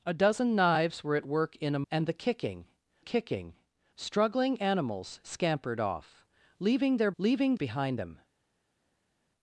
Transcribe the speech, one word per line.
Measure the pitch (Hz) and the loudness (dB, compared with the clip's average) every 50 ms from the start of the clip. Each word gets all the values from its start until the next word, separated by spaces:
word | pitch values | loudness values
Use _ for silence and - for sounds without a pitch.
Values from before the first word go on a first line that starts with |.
| _ | _
A | 175 175 | -4 2
dozen | 147 190 208 214 - 247 240 226 | 4 4 4 4 4 0 2 4
knives | 202 185 175 165 160 160 170 - - - | 4 4 4 4 4 2 0 -2 -4 -2
were | 147 147 | 0 0
at | 147 - | 0 0
work | 135 147 156 160 156 - | 0 0 0 0 -2 -4
in | - 156 147 143 | -6 -2 -2 0
a | 139 143 _ | -2 -2 _
and | - 160 160 | -2 -2 0
the | 160 | -2
kicking | 165 - - 247 233 - - 110 95 87 85 _ _ _ _ _ _ _ | -4 -2 -4 -4 -4 -2 -4 -6 -6 -8 -16 _ _ _ _ _ _ _
kicking, | _ - - 233 226 - 123 101 87 82 82 _ _ _ _ _ _ _ _ | _ -2 -2 -2 -2 -2 -6 -6 -6 -10 -16 _ _ _ _ _ _ _ _
struggling | - - - - 208 214 220 202 262 254 269 262 - | -14 -14 -2 2 2 2 2 2 0 0 0 0 0
animals | 196 196 196 185 147 117 104 95 92 - - - | 0 0 0 0 0 -2 -4 -6 -8 -12 -16 -18
scampered | _ - - - 185 165 156 143 - 127 117 110 | _ -18 -6 -2 0 0 0 -2 -2 -6 -2 -2
off, | 107 98 90 80 - - _ - _ _ _ _ _ _ _ _ | 0 -2 -2 -4 -8 -16 _ -20 _ _ _ _ _ _ _ _
leaving | 175 208 254 262 277 269 262 | 0 2 2 2 2 2 2
their | 220 220 202 180 | 2 2 0 0
leaving | - 180 220 269 - 277 269 262 | 0 0 0 2 2 2 0 0
behind | - 147 117 104 139 139 135 131 | 0 -2 -4 -2 -2 -2 -2 -2
them. | 110 92 85 80 - _ _ _ _ _ _ _ _ _ _ _ _ _ _ _ _ _ _ _ _ _ _ _ _ | -4 -6 -8 -12 -18 _ _ _ _ _ _ _ _ _ _ _ _ _ _ _ _ _ _ _ _ _ _ _ _